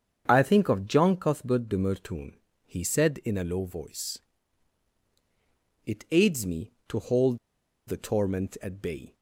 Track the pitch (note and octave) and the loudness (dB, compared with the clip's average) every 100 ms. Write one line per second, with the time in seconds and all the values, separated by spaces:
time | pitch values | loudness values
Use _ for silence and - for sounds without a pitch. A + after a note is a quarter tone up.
0 | _ _ - B2+ C3+ G#3 F3+ G2+ G2 C#3+ | _ _ 4 4 6 4 4 0 2 4
1 | F3+ F#3 D#3 C#3+ B2+ B2+ A2+ G2 F#2+ F#2+ | 4 2 -2 -2 -2 -2 0 0 0 -2
2 | - E2 C#2 - _ _ _ F2+ F2 - | -6 -10 -10 -16 _ _ _ -6 -2 2
3 | D#3 C3+ A#2+ G2 F2 F2+ F#2 F2 - - | 0 0 -4 -4 -2 -4 -4 -8 -12 -10
4 | - - _ _ _ _ _ _ _ _ | -10 -12 _ _ _ _ _ _ _ _
5 | _ _ _ _ _ _ _ _ - G#2+ | _ _ _ _ _ _ _ _ -8 -8
6 | - E3 G#3 C#3 F#2+ E2 G2 _ _ A2+ | 0 4 4 2 -4 -6 -8 _ _ -6
7 | - B2 C3 A#2+ _ _ _ _ - F2+ | 0 2 2 0 _ _ _ _ -10 -10
8 | - G#2+ G2+ F#2+ F#2+ - G2+ F#2+ F#2+ D2 | -2 0 0 -2 -4 -8 -12 -8 -8 -8
9 | B1+ _ | -12 _